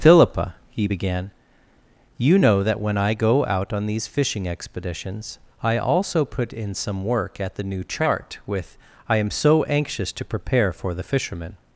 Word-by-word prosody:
"Philippa," 165 +1 +7 0.2
he 105 - 0
began, 95 -1 -2 0.9
"you 160 +11 +5
know 105 - +6
that 110 0 +1
when 105 -1 -1
I 105 +2 +2
go 115 +6 +3
out 95 0 -1
on 105 0 -2
these 105 0 -2
fishing 110 -8 -1
expeditions, 90 +4 -7 0.2
I 115 +1 +2
also 175 -1 +2
put 125 -3 -4
in 105 -3 -6
some 95 -1 -4
work 100 -3 -2
at 95 0 -5
the 100 - -5
new 95 -1 -5
chart - - -1
with 95 -5 -5 0.3
I 110 - +4
am 105 -1 0
so 155 +1 +5
anxious 145 - -1
to - - -6
prepare 120 -7 +1
for 90 +1 -5
the 90 +2 -6
fishermen." 85 -11 -4
105 Hz, 175 wpm, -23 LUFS, 95-120 Hz, 0.9 s, Philippa